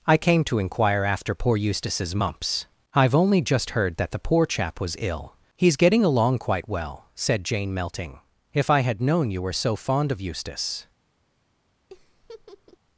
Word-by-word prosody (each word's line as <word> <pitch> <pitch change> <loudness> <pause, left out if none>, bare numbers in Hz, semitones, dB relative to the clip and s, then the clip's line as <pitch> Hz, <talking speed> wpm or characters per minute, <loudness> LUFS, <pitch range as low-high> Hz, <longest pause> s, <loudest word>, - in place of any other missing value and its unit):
"I 155 0 +7
came 165 0 +4
to 120 - -1
inquire 100 0 +1
after 100 -4 -2
poor 120 -2 +1
Eustace's 100 -3 -2
mumps. 100 - -2 0.3
I've 130 -2 +5
only 185 +5 +5
just 135 -6 0
heard 95 -7 -1
that - - -2
the - - -7
poor 165 0 +2
chap 95 - -4
was 85 -4 -3
ill." - - -6 0.2
"He's 175 -5 +4
getting 200 +9 +6
along 125 - +3
quite - - -3
well," 80 - -8
said 100 -6 -1
Jane, 100 -1 -2
melting. 90 -4 -7 0.3
"If 145 0 +1
I 145 - +6
had 125 -5 -1
known 145 +1 +1
you 90 -2 -5
were 95 0 -4
so 110 - 0
fond 135 +6 -1
of 130 - -4
Eustace..." 90 -4 -6
115 Hz, 165 wpm, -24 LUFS, 95-145 Hz, 0.3 s, I